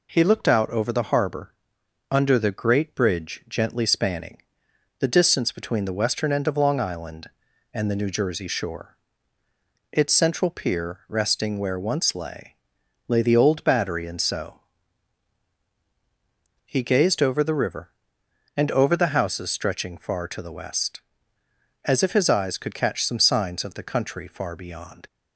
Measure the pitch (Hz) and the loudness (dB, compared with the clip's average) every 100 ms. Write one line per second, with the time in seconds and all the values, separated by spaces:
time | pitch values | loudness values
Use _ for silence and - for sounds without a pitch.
0 | _ 165 170 214 - 117 110 113 107 117 | _ 2 4 4 4 4 2 -2 0 -2
1 | 117 131 95 80 98 _ _ _ _ _ | 0 0 0 -4 -12 _ _ _ _ _
2 | _ 139 139 127 107 95 117 127 156 - | _ 0 4 4 2 0 2 2 0 0
3 | 117 87 80 - _ - 110 120 113 - | 2 2 -4 -16 _ -2 -2 0 0 0
4 | 101 85 82 - _ _ _ _ _ _ | 0 -2 -8 -18 _ _ _ _ _ _
5 | 127 180 170 - 117 - - 113 95 92 | 2 4 4 2 -2 -6 -4 -2 -2 0
6 | 117 - 151 143 143 143 143 143 98 85 | -2 0 0 0 0 2 0 0 -2 -4
7 | 82 78 - _ _ _ _ 117 107 101 | -8 -12 -16 _ _ _ _ -4 -2 0
8 | 101 90 98 85 95 - 87 82 - _ | -2 -2 -4 -4 -8 -6 -6 -8 -14 _
9 | _ _ _ _ _ _ _ _ _ - | _ _ _ _ _ _ _ _ _ 0
10 | 143 - 165 - 180 - - 87 85 90 | 2 4 2 2 -2 -2 -2 -2 -4 -10
11 | _ 110 107 - 110 101 98 92 101 147 | _ -2 0 -2 -2 -2 -2 -4 -4 -2
12 | - 90 76 50 - _ _ _ _ _ | -2 -4 -8 -10 -18 _ _ _ _ _
13 | - 117 117 117 139 156 - 127 95 85 | 0 2 6 6 6 4 2 2 0 -4
14 | 85 85 - 85 78 - _ _ _ _ | -6 -4 -4 -4 -8 -14 _ _ _ _
15 | _ _ _ _ _ _ _ _ _ _ | _ _ _ _ _ _ _ _ _ _
16 | _ _ _ _ _ _ _ 135 123 131 | _ _ _ _ _ _ _ -4 2 4
17 | 180 - 135 131 151 156 101 82 - _ | 4 2 0 2 0 0 -2 -4 -16 _
18 | _ _ _ _ _ - 147 135 139 170 | _ _ _ _ _ -2 0 4 4 4
19 | 170 139 107 - 92 - 104 92 92 87 | 2 2 0 -4 -8 -4 -4 -4 -8 -10
20 | - 92 87 - 85 85 87 - - - | -6 -6 -4 -8 -10 -10 -8 -6 -6 -8
21 | _ _ _ _ _ _ _ _ - 131 | _ _ _ _ _ _ _ _ 0 2
22 | 185 214 170 110 95 - 110 - 117 - | 2 2 4 2 0 -6 -8 -2 -2 -2
23 | - 117 - 123 92 90 98 101 - 123 | -6 2 2 2 -2 -6 -8 -10 -4 -4
24 | 104 92 82 - 92 85 90 82 85 - | -4 -10 -14 -8 -8 -8 -12 -12 -14 -18
25 | - _ _ | -20 _ _